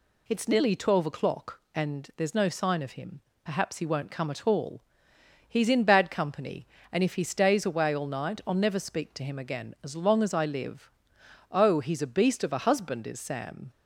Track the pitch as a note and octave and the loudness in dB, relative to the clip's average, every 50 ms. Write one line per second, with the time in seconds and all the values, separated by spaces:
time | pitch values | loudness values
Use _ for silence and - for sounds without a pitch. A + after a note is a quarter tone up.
0 | _ _ _ _ _ _ A#3 F3+ - A#3 G#3+ A3 D4+ A3 F#3 - - A3 G3+ F#3 | _ _ _ _ _ _ -6 -4 0 0 2 2 4 2 0 0 2 2 2 4
1 | D#3 D3+ - - - F3+ C#3 - - - - _ _ _ _ D#3+ D3+ D3 C#3+ C#3 | 2 0 -4 0 0 0 0 -2 -8 -16 -18 _ _ _ _ -4 -4 -2 -4 -8
2 | C#3 - _ - E3 D3+ - A3 G3+ F3+ - - - F#3 F#3 D#3+ C#3 B2 - - | -10 -14 _ -6 -6 -2 0 0 0 0 0 -2 -2 0 0 -2 -4 -8 -10 -12
3 | B2 B2 - C#3+ _ _ _ _ _ - C#3 D#3+ F#3+ - - - F3 D3+ D#3+ D3 | -14 -14 -14 -16 _ _ _ _ _ -6 -2 -2 -2 -2 -4 -8 -4 -2 -2 -2
4 | C#3 - - - E3 D3+ C#3 - - A3+ G#3+ E3+ B2 - - - _ _ _ _ | -4 -6 -6 -4 -4 -4 -4 -2 0 2 2 2 0 -6 -10 -14 _ _ _ _
5 | _ _ _ _ _ _ _ _ _ _ - A#3 A3+ G#3+ C4 B3 A3 G3+ G3+ F#3+ | _ _ _ _ _ _ _ _ _ _ 0 2 4 4 4 4 6 8 6 6
6 | F#3+ E3 - - D#3 D3 - - C3+ B2+ F2+ - B2+ _ _ - - - - F3 | 6 2 -2 -4 -4 -4 -4 -8 -10 -10 -10 -12 -14 _ _ -20 -18 -6 0 0
7 | F#3 F3 - - F3 - - - G3 G3 G3+ G#3+ - G3+ D#3 E3 D#3 D3+ D3 C#3+ | 0 0 0 -2 -4 -4 2 4 4 4 4 4 0 -2 0 0 0 0 0 -2
8 | C#3+ C#3+ C3+ C3+ C#3+ E3 A3 - - - F3+ F#3+ G3+ G#3+ F#3+ G3 - - - D#3+ | -2 -4 -4 -4 -4 -4 -6 -6 -4 -2 0 2 2 2 0 -2 -6 -4 -6 -6
9 | D3 - _ - C3+ C#3 C#3 C#3 C3 B2+ C#3 A#2+ A2 A2 - _ - C#3 C#3 E3 | -6 -6 _ -10 -8 -8 -8 -8 -8 -6 -6 -8 -8 -10 -14 _ -14 -12 -10 0
10 | E3+ G3 A3 A3 A3 D#3+ - E3 D#3 D3+ C#3+ C3+ A#2+ B2 - C#3+ - _ _ _ | 2 4 4 4 2 2 2 0 0 0 -2 -4 -6 -6 -10 -14 -20 _ _ _
11 | _ _ _ _ - - - - _ _ - F3+ G#3+ G#3+ F3 D3+ B2 D3 E3+ C#3+ | _ _ _ _ -20 -20 -20 -20 _ _ 2 4 6 6 6 2 0 -2 -2 -2
12 | D3 C3 A#2 F#3+ A3 C4 B3 - - D3+ C#3+ B2+ - A3+ D4 C4+ F#3+ - B2+ A#2 | -4 -2 2 4 4 4 4 2 -2 -2 -2 2 4 2 2 2 0 -6 -8 -6
13 | A2 A#2+ B2 - - - C#3+ A#2+ A2+ - - - - C3 _ _ _ | -6 -10 -10 -10 -8 -8 -8 -8 -8 -10 -12 -14 -16 -16 _ _ _